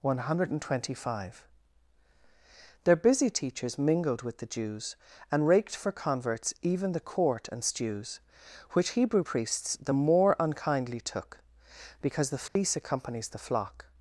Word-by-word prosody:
One 135 -1 +1
hundred 160 +4 -1
twenty 130 -3 -3
five 100 -5 -9 1.4
Their 175 - +9
busy 245 - +5
teachers 130 - -3
mingled 145 -4 +2
with 120 -1 -8
the 120 - -9
Jews 110 -1 -6 0.4
And 150 +1 +3
raked 190 +5 +5
for 200 - -3
converts 125 -9 -2
even 185 +2 0
the 165 - -5
court 150 -11 0
and 115 +2 -8
stews: 110 -1 -2 0.5
Which 180 +6 +1
Hebrew 225 -6 +4
priests 120 -9 -1
the 135 0 -2
more 165 +8 +6
unkindly 140 -6 -1
took, - - -8 0.6
Because 145 0 0
the 140 -3 -6
fleece 195 -4 +1
accompanies 125 -6 -5
the - - -12
flock. - - -4
140 Hz, 140 wpm, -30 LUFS, 120-175 Hz, 1.4 s, Their